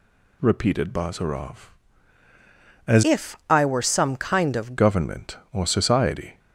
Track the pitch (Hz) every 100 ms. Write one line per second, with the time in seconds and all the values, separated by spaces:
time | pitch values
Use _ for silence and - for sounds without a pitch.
0 | _ _ _ _ 120 - 101 - 69 85
1 | 85 - 82 69 67 - - _ _ _
2 | _ _ _ _ _ _ _ _ - 113
3 | 294 294 - - - 160 143 127 - -
4 | 143 131 - 190 160 117 117 127 107 98
5 | 67 50 - - _ 101 90 - - 123
6 | 98 - - _ _